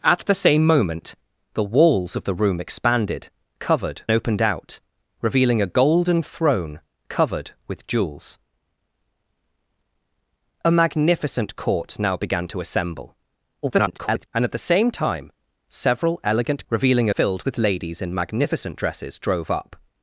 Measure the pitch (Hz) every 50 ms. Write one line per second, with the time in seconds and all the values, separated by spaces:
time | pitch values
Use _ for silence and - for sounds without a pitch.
0 | - 156 170 - - - 196 - - 170 147 151 160 160 160 143 101 82 82 82
1 | _ - - _ _ _ _ _ _ _ _ - 104 101 104 131 165 165 127 98
2 | 90 - - 107 - - 92 87 107 101 92 85 85 - - - - 120 123 120
3 | 107 90 82 71 - - _ _ _ _ _ _ - - 165 135 101 78 71 -
4 | - - 110 113 - 120 107 98 110 107 90 73 _ - - - _ _ _ _
5 | _ _ _ _ - 110 104 135 131 120 120 110 101 92 _ 123 131 151 160 175
6 | 175 180 170 170 156 - - - 160 156 127 98 85 76 76 78 _ _ _ _
7 | _ _ - - 160 120 101 78 73 - - _ _ - 98 - - - 123 117
8 | 98 78 71 73 - - - _ _ _ _ _ _ _ _ _ _ _ _ _
9 | _ _ _ _ _ _ _ _ _ _ _ _ _ _ _ _ _ _ _ _
10 | _ _ _ _ _ _ _ _ _ _ _ _ - 165 170 170 165 160 - 156
11 | 147 160 175 - - 139 - - 110 - - - - 120 101 85 - - - -
12 | 107 98 92 90 104 90 98 87 87 85 - 95 85 - - 98 87 87 82 73
13 | 60 62 _ _ _ _ _ _ _ _ _ _ - 131 - 196 104 98 - -
14 | - - 110 110 - _ - 117 123 117 - 113 - - 170 190 226 240 - -
15 | 160 123 90 76 69 73 _ _ _ _ _ _ _ _ - - - 123 123 -
16 | - 165 170 - - 104 110 113 120 - 143 139 - _ 117 104 131 131 127 120
17 | 117 107 101 - 135 101 95 92 - 135 - 120 110 104 98 87 87 82 85 -
18 | 98 87 90 92 87 - - 113 143 - 170 - - 95 76 - 104 85 - -
19 | - 69 - - - - 92 87 80 - 92 76 - _ - - _ _ _ _